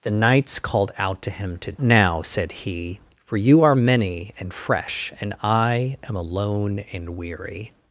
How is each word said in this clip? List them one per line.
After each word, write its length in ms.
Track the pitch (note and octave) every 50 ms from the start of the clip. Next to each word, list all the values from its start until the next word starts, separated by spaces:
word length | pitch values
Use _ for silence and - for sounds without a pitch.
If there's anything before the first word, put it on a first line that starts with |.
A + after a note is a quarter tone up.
| _
The 80 | A#2
knights 460 | G#2+ G#2+ A2+ A#2 C3 C#3 C3+ - -
called 340 | - - - - G#2+ G2+ G2 -
out 240 | - G2 F#2+ F#2+ - -
to 80 | -
him 260 | F#2+ - G2+ F#2 F2
to 160 | E2+ - - F2+ -
now, 400 | C#3 A#2 A#2 A2 G2+ F2+ E2 D#2+
said 300 | D#2+ - - - F2 -
he, 480 | - - - G#2 F2+ E2+ E2+ F2 F#2 - _ _ _ _ _
for 140 | _ A#2+
you 260 | G#2 G2+ B2 D3 E3 D#3+
are 120 | D3+ C#3
many 580 | C3 A#2 B2 B2+ A#2+ G#2+ F#2 F2 E2+ E2+ G#2 - -
and 140 | F#2+ F#2 -
fresh, 580 | - - - B2 E2 - - - - - - - -
and 140 | G#2 G2+ F#2+ _
I 560 | - G#2+ A2 A2+ A2+ A#2+ A#2+ A#2+ B2+ C3 C3+ - -
am 120 | - A2
alone 680 | F#2 E2+ E2 F2 G2 G#2 G#2 G#2 G#2 G#2 G#2 G2+ G2+ F#2+ - -
and 240 | F2+ E2+ E2+ E2+
weary. 540 | F2 E2+ F2 E2 - F#2 - - F2+ A2 A2+ _ _ _ _